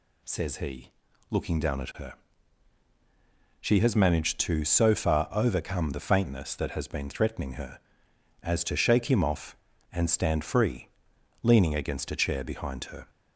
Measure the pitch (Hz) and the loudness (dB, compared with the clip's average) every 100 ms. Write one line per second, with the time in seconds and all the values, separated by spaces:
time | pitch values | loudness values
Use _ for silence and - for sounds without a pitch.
0 | _ _ - - 78 69 76 65 - _ | _ _ -12 -4 -4 -4 -6 -8 -14 _
1 | _ _ _ 104 - 82 78 67 65 - | _ _ _ -2 0 0 0 -2 -6 -10
2 | 67 - _ _ _ _ _ _ _ _ | -12 -14 _ _ _ _ _ _ _ _
3 | _ _ _ _ _ _ - 101 113 104 | _ _ _ _ _ _ 2 4 4 4
4 | 95 82 78 - - 80 76 - 113 107 | 4 4 0 -4 -2 0 0 4 4 4
5 | 90 76 78 107 120 92 - 95 78 71 | 2 2 2 -2 0 0 -2 -2 -2 -4
6 | - 98 82 67 69 - 78 78 71 73 | 0 0 0 -8 -10 -6 -4 -4 -6 -6
7 | 69 - 110 - 69 65 67 67 _ _ | -8 -2 -2 0 -8 -8 -10 -12 _ _
8 | _ _ _ _ 85 87 - - - 123 | _ _ _ _ -4 -2 -2 -2 2 2
9 | 127 120 73 76 - - _ _ _ 87 | 2 2 2 -2 -10 -20 _ _ _ -2
10 | 82 - 82 80 - 123 101 62 - _ | 0 0 0 0 0 0 0 -2 -16 _
11 | _ _ _ _ 117 117 85 76 73 69 | _ _ _ _ 4 6 6 2 -2 -6
12 | - - - 69 65 - 73 65 - 69 | -6 -4 -2 -2 -4 -6 -6 -6 -10 -12
13 | 67 _ _ | -16 _ _